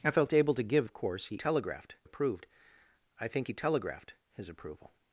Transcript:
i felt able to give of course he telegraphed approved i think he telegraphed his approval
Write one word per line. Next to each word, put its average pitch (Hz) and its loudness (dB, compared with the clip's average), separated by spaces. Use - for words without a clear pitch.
i 151 4
felt 147 4
able 151 6
to 120 0
give 117 2
of 110 -10
course 92 -4
he 107 -8
telegraphed 131 -4
approved 127 -4
i 113 -4
think 131 -2
he 117 -6
telegraphed 117 -2
his 92 -12
approval 78 -14